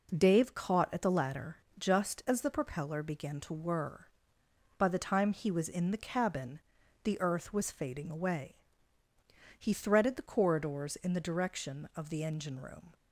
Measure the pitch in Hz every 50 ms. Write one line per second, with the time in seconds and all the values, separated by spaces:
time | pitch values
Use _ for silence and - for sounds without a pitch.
0 | _ - 185 156 185 185 190 226 254 - _ - - - 185 180 165 - - 170
1 | - 190 185 175 135 131 139 139 110 160 160 - _ _ _ - - 190 185 196
2 | 202 - - - - - 254 240 - 285 - - 294 - - - 139 147 160 151
3 | 151 156 151 - - 143 147 143 - - 165 156 160 170 170 165 147 135 143 -
4 | - - _ _ _ _ _ _ _ _ _ _ _ _ _ _ 196 185 180 175
5 | - - 196 190 202 208 202 - - 214 175 170 160 - - 175 175 185 208 214
6 | - - - 247 240 214 151 135 131 120 139 156 _ _ _ _ _ _ _ _
7 | _ 214 196 - 185 175 170 175 - - - 202 202 - - - 160 131 127 147
8 | 147 165 156 160 180 185 175 151 131 - - _ _ _ _ _ _ _ _ _
9 | _ _ _ _ _ _ _ - - - - _ - 214 202 - - 214 208 214
10 | 214 262 262 - - - - 240 196 175 160 156 151 151 143 143 143 147 - -
11 | - 180 180 180 160 175 165 175 185 190 - - - 143 135 143 151 - _ 170
12 | 151 151 160 151 156 160 156 156 147 151 131 131 131 - - - - 175 - _
13 | _ _